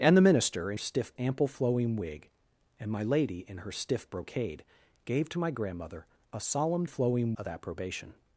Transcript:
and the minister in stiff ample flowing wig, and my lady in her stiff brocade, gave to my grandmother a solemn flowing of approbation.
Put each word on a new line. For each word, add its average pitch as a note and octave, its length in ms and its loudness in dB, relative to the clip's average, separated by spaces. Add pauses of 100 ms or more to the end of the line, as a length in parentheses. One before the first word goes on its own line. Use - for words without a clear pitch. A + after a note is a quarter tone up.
and E3 160 8
the F#3 40 10
minister A2+ 500 4
in G#2 80 -4
stiff - 400 -4
ample C3 280 0
flowing B2 480 0
wig, D#2+ 360 -6 (500)
and G#2+ 100 -6
my G#2+ 140 -4
lady B2 440 0
in G2 100 -12
her G2 140 -10
stiff - 360 -4
brocade, F2+ 560 -6 (400)
gave C#3+ 240 -2
to - 100 -6
my E3+ 120 -2
grandmother F2 560 -6 (260)
a A2 80 -6
solemn E3 460 0
flowing B2 520 0
of G2+ 120 -8
approbation. F2 640 -8 (240)